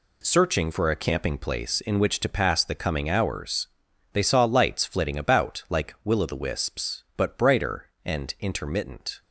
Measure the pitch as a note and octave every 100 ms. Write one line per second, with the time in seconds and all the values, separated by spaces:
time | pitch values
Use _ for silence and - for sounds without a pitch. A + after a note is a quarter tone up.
0 | _ _ - E3+ F3+ - D#2+ F2 E2 D2
1 | - E2 F2 C#2 - A#1+ A1+ - - G2+
2 | G2+ - F2+ - F#2 E2 - - F2+ D2+
3 | D2 G2 F#2 G#1 - - - _ _ _
4 | _ G#2 G2+ C3 A#2 B2 D#2 - - F#2+
5 | D2 C#2+ C#2+ G#2 B1 - - E2 D2+ -
6 | G2+ A2 D#2 C#2 C2+ A1+ - - - -
7 | _ - - - B2+ B2 C2 G1+ - _
8 | - D2+ C#2 - G2 - D2 F2 - -
9 | - - _